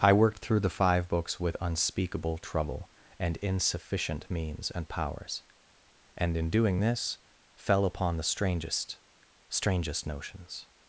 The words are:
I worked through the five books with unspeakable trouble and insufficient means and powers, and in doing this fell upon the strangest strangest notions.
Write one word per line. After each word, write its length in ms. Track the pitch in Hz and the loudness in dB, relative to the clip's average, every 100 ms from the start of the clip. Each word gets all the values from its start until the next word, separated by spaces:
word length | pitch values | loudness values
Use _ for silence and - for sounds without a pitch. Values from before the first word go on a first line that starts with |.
I 100 | 101 | 8
worked 260 | 101 110 - | 8 6 2
through 220 | - 107 | 0 2
the 80 | 98 | 2
five 360 | - 95 90 87 | 4 4 4 2
books 320 | 87 - - | -2 -2 -2
with 160 | 87 - | -2 -2
unspeakable 760 | 90 82 - - 92 85 82 80 | -2 0 -2 -2 -2 -2 -4 -4
trouble 500 | - 80 76 65 - _ - - | -4 -2 -2 -4 -10 _ -20 -4
and 180 | 90 80 | -2 -2
insufficient 920 | 101 92 - 85 - 95 - 76 - | -2 0 -2 -4 -4 -4 -4 -6 -4
means 400 | 85 78 76 - | -4 -4 -6 -6
and 180 | 87 82 | -6 -6
powers, 540 | - 76 - - - - _ _ _ _ _ _ - | -4 -4 -6 -10 -12 -12 _ _ _ _ _ _ -4
and 180 | 87 | -2
in 140 | 82 82 | 0 2
doing 320 | 110 110 92 | 2 4 2
this 380 | 107 120 - - _ _ _ | 2 0 -4 -10 _ _ _
fell 300 | - - 98 | -10 0 2
upon 320 | 98 - 90 80 | 2 0 0 0
the 80 | |
strangest 720 | - - 95 87 76 - - - _ _ _ _ _ | -2 -2 0 0 -2 -6 -8 -16 _ _ _ _ _
strangest 560 | - 104 92 76 76 - | -4 0 0 0 -4 -6
notions. 640 | 73 - - 87 - - _ | -8 -8 -16 -16 -16 -18 _